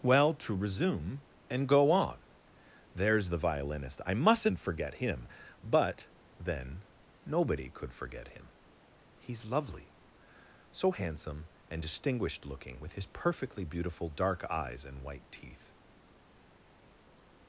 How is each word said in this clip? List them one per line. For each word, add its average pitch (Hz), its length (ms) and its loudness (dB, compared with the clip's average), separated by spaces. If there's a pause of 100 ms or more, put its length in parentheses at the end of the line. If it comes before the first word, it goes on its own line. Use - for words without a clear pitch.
Well, 143 300 8
to - 220 -2
resume 101 680 0 (220)
and 131 200 0
go 143 240 8
on. 165 280 2 (720)
There's 101 380 4
the 85 80 0
violinist. 73 680 -2
I 95 120 0
mustn't 165 440 4
forget 80 360 -4
him. 71 320 -4 (340)
But, 113 460 0 (320)
then, 78 460 -6 (380)
nobody 113 460 0
could - 240 -10
forget 60 360 -12
him. - 200 -20 (680)
He's 113 260 -8
lovely: 113 480 -4 (800)
so - 200 2
handsome 78 580 -6 (200)
and 80 140 -4
distinguished 110 640 0
looking 65 360 -10
with - 140 -10
his - 140 -6
perfectly - 580 -4
beautiful 85 460 -4
dark 92 400 0
eyes 67 340 -4
and 67 160 -12
white 69 300 -10
teeth. - 460 -16 (1700)